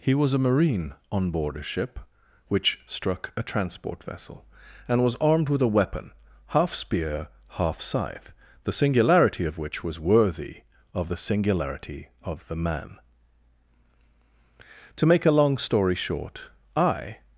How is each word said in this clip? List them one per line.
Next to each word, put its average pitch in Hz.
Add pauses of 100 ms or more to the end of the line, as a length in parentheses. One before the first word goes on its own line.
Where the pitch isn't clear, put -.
He 135
was 139
a 139
marine 127 (160)
on 95
board 76
a 76
ship, - (480)
which -
struck -
a -
transport -
vessel, - (400)
and 123
was 120
armed 156
with 143
a 117
weapon, - (360)
half 175
spear, 78 (220)
half 82
scythe, - (300)
the 98
singularity 135
of 76
which 76
was 80
worthy 85 (340)
of 85
the 87
singularity 85 (160)
of 80
the 82
man. 82 (2000)
To -
make 170
a 156
long 147
story 95
short, - (280)
I 110 (200)